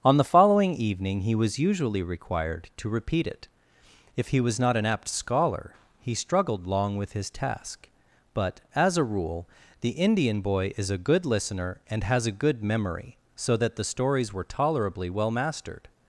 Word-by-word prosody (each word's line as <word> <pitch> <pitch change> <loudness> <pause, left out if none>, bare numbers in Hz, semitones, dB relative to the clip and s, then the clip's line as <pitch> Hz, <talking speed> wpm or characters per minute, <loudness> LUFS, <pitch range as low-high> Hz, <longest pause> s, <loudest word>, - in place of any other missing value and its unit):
On 135 +2 +8
the 140 - +7
following 195 +3 +7
evening, 100 - -2
he 115 +3 0
was 110 +2 0
usually 145 - +1
required 85 -1 -5
to 110 - -6
repeat 115 +9 -1
it. - - -10 0.7
If - - -2
he 135 - +2
was 120 -3 +1
not 125 -2 +3
an 110 - +1
apt 110 -2 -1
scholar, - - 0 0.3
he 120 - -5
struggled 115 - 0
long 100 +1 0
with 100 -1 -5
his 100 -2 -5
task; - - -7 0.4
but, - - -3
as 180 +5 +4
a 160 - +4
rule, 90 - -4 0.4
the 120 - 0
Indian 165 - +2
boy 95 -1 -1
is 100 -1 -2
a 100 - 0
good 155 - +2
listener 95 -6 -2
and 110 -1 -4
has 125 +3 +2
a 115 - 0
good 120 +2 0
memory, 105 -5 -3 0.2
so 115 - +1
that 115 -1 0
the 110 - -4
stories 130 -3 0
were 95 -2 -7
tolerably 100 - -1
well 105 +4 -1
mastered. 130 +6 -4
110 Hz, 180 wpm, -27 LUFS, 100-135 Hz, 0.7 s, On